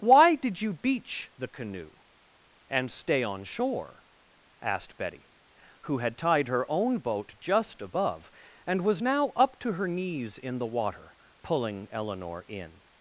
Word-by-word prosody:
"Why 280 +9 +11
did 245 - -2
you 215 -2 0
beach 255 - -2
the 130 0 -5
canoe, 95 - -10 0.7
and 130 -1 +1
stay 130 - +1
on 100 -4 -3
shore?" 250 - -4 0.5
asked - - -3
Betty, - - -7 0.5
who 140 -4 -1
had 120 -1 -2
tied 160 -2 +4
her 125 +1 +1
own 220 +11 +2
boat 105 - -4
just 220 +4 +1
above - - -2 0.3
and 180 0 +1
was 215 +2 +2
now 275 +2 +2
up 260 +2 +5
to 235 -4 -1
her 190 +2 -1
knees 170 - -4
in 125 -1 -6
the 120 - -2
water, 110 -5 -4 0.2
pulling 110 -10 -2
Eleanor 95 -5 -6
in. 90 -7 -12
140 Hz, 150 wpm, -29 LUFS, -, 0.7 s, Why